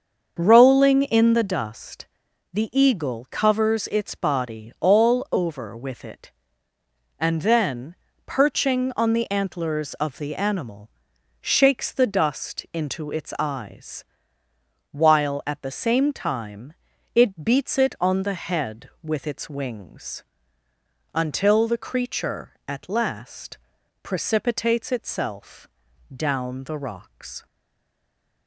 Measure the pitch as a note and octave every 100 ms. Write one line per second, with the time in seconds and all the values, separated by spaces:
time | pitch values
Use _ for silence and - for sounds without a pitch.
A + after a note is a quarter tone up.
0 | _ _ _ - F3 A#3 C4 C4+ C#4 C4+
1 | C#4 A3+ A#3 A#3 G3+ D#3+ A2 - - -
2 | - _ _ _ _ F#3+ A3 C4+ C4+ F#3+
3 | C#3+ A#2 B2+ - G#3+ G#3 A3 A3 - G#3
4 | - - E3 C#3 B2 A2 A2 _ F3+ G#3
5 | A#3 B3 - F#3+ F3 C#3+ G#2+ A2 C3 B2
6 | A2+ - - _ _ _ _ _ _ _
7 | _ _ E3 E3 F#3 A#3 F3+ A#2+ C3+ -
8 | _ _ - - D4 - C#4 B3+ B3+ A#3
9 | A3+ A3+ - G3+ G3 - E3 D3+ D3 -
10 | D3+ - D3 C#3 G#3 G3 A#2+ G2+ G#2 _
11 | _ _ _ _ - - C4+ C4+ - -
12 | B3 F#3 D3+ - - - - E3 D3 -
13 | D3+ D#3 - - D3+ C3+ G#2 - - -
14 | _ _ _ _ _ _ _ _ _ C#3+
15 | D#3 D#3 D3 C#3+ - C#3+ C3+ - A#3 B3
16 | C#4+ - E3+ B2+ G#2+ G#2 C3 - _ _
17 | _ - A#3+ F#3+ D#3 C4 - - C4 -
18 | F#3 F#3+ F#3+ F#3 - E3+ A#2 A2 - _
19 | D#3 D3+ D3+ C#3 - C#3 C3 A2 F2+ G#1+
20 | - - _ _ _ _ _ _ _ _
21 | _ D#3+ D#3+ - G3+ G#3+ A3+ A#3 - B3+
22 | B3 - D3+ G#2+ C3 _ - C#3+ - G#3+
23 | G#3 G#2+ B2+ - - - _ _ _ _
24 | - F3+ - G#3+ - - A#3 A3+ - B3
25 | - - B2 G2+ - - - _ _ _
26 | _ B2+ D3+ C3+ B2+ C3 C3+ D3+ C3+ F#2+
27 | - _ - - _ _ _ _ _ _
28 | _ _ _ _